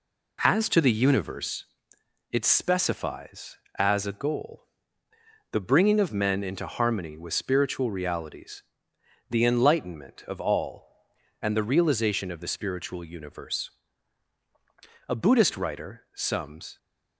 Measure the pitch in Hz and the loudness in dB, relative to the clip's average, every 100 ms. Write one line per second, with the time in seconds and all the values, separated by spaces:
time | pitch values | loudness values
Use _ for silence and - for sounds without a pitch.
0 | _ _ _ - 127 196 214 175 143 110 | _ _ _ 0 2 2 4 4 4 4
1 | 131 127 73 67 - - - _ _ _ | 4 4 2 -6 -8 -8 -12 _ _ _
2 | _ _ _ 120 - - - 180 - - | _ _ _ -2 2 2 2 2 2 0
3 | 76 67 73 - - - _ - 98 101 | -4 -6 -12 -16 -16 -18 _ 0 2 2
4 | 101 101 143 143 - - _ _ _ _ | -2 -4 -4 -4 -8 -16 _ _ _ _
5 | _ _ _ _ _ 107 90 143 208 214 | _ _ _ _ _ -4 4 4 6 4
6 | 190 101 101 98 95 95 - - 120 110 | 2 0 0 0 -2 -6 -8 0 0 0
7 | 82 78 85 - - 135 139 - 123 95 | -4 -10 -4 -4 0 0 2 -2 -2 0
8 | 90 87 80 76 - - _ _ _ _ | -2 -2 -4 -12 -16 -18 _ _ _ _
9 | _ _ _ 113 120 120 131 160 95 80 | _ _ _ 2 2 6 4 4 -2 -10
10 | 69 - - 92 92 98 76 - - _ | -14 -16 -10 -4 0 0 0 -8 -20 _
11 | _ _ _ _ 110 107 104 147 170 113 | _ _ _ _ -2 0 2 2 2 2
12 | 110 101 95 85 85 - 101 90 - 90 | 0 0 -6 -6 -6 -6 -6 -6 -6 -8
13 | 85 82 76 - 71 - - _ _ _ | -8 -12 -12 -12 -6 -6 -6 _ _ _
14 | _ _ _ _ _ _ _ _ - - | _ _ _ _ _ _ _ _ -20 -20
15 | - 117 190 247 196 - 87 73 82 117 | -6 0 4 6 4 2 -4 -4 -10 -12
16 | _ - - 101 71 78 - - _ _ | _ -6 -2 -2 -4 -12 -16 -18 _ _
17 | _ | _